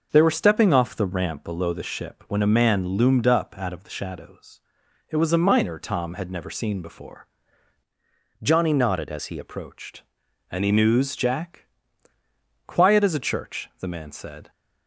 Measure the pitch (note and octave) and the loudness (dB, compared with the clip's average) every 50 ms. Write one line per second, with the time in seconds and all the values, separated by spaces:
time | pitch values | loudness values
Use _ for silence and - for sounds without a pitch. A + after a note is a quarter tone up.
0 | _ _ - D3+ D#3+ D#3+ - - - G3+ G#3+ G#3+ A3 F#3+ D3+ C3 A#2+ - - - | _ _ 4 6 6 6 2 4 2 4 4 6 4 6 6 4 4 2 -2 -2
1 | G#2 F#2 F#2+ F#2 F#2 E2+ D#2 D2 _ E2+ E2 E2+ F2+ F2 F2 E2 D#2+ - - - | -2 0 0 0 0 0 -2 -6 _ -8 -4 -2 0 -2 -2 -4 -6 -8 -8 -8
2 | F2 D#2+ - _ - _ G2+ G2+ G#2 G#2 G#2+ A#2 A#2+ A#2 G#2 G2 F#2 F2+ F#2+ G2+ | -10 -10 -12 _ -8 _ 0 2 2 4 4 4 4 4 2 2 0 -2 0 2
3 | A#2+ C3 C3+ B2+ A2 B2 B2 G#2 F2+ _ - - F#2+ F2+ F2+ E2+ _ - - - | 4 4 4 4 4 2 2 2 0 _ -10 -8 -8 -8 -8 -10 _ -16 -10 -8
4 | G2+ F#2 F#2 E2 E2 F2+ F#2 _ - - - _ _ _ _ _ _ _ _ _ | -6 -6 -6 -8 -12 -20 -20 _ -20 -20 -20 _ _ _ _ _ _ _ _ _
5 | _ _ - D#3 E3 D3+ E3 E3 E3+ G3 B3+ B3 A#2+ F2 E2 D#2 - - G#2+ F2+ | _ _ -2 -2 0 2 2 2 2 2 2 2 0 -2 -6 -10 -6 -4 -4 -4
6 | E2+ E2 E2+ G2+ F#2+ F2 F#2 F2 D#2+ - - - A#2 G#2+ G2+ F#2+ E2 E2+ - - | -4 -4 -6 -6 -6 -6 -6 -8 -8 -8 -8 -6 -4 -4 -4 -4 -8 -10 -14 -14
7 | D2+ - - - - _ _ _ _ _ _ _ _ _ _ _ _ _ _ _ | -16 -16 -16 -18 -20 _ _ _ _ _ _ _ _ _ _ _ _ _ _ _
8 | _ _ _ _ _ _ _ _ A2 A2 D#3+ E3 E3+ D#3+ D3+ C#3 B2+ A2 F#2+ E2 | _ _ _ _ _ _ _ _ 0 2 2 2 2 2 2 2 2 2 0 -2
9 | D2+ - D#2 D2+ - - E2+ D2+ - - - F#2+ E2 D2 - - - - - - | -4 -8 -8 -10 -8 -8 -8 -10 -10 -10 -10 -10 -10 -10 -16 -16 -18 -18 -18 -20
10 | _ _ _ _ _ _ _ _ _ _ G2 F#2 G2 G2+ G#2 G#2+ A2 A2 A#2 B2 | _ _ _ _ _ _ _ _ _ _ -6 -2 0 2 2 4 4 4 4 2
11 | C3+ C3+ - - - B2 B2+ D3 F3 _ - - _ _ _ _ _ _ _ _ | 0 -2 -4 -2 -2 -2 -2 -2 -6 _ -16 -20 _ _ _ _ _ _ _ _
12 | _ _ _ _ _ _ _ _ _ _ _ _ _ - - E3 F3 G3 G#3+ G#3 | _ _ _ _ _ _ _ _ _ _ _ _ _ -6 2 2 4 4 4 4
13 | G3+ F#3+ E3 C#3+ - - - D#2+ - _ - - - _ _ _ - F#2 F2 E2 | 2 2 0 -2 -4 -4 -4 -4 -6 _ -12 -14 -14 _ _ _ -8 -6 -6 -8
14 | D#2 D2+ - - - D#2 D2 D2+ - - _ _ _ _ _ _ _ | -10 -12 -14 -12 -12 -12 -12 -14 -18 -20 _ _ _ _ _ _ _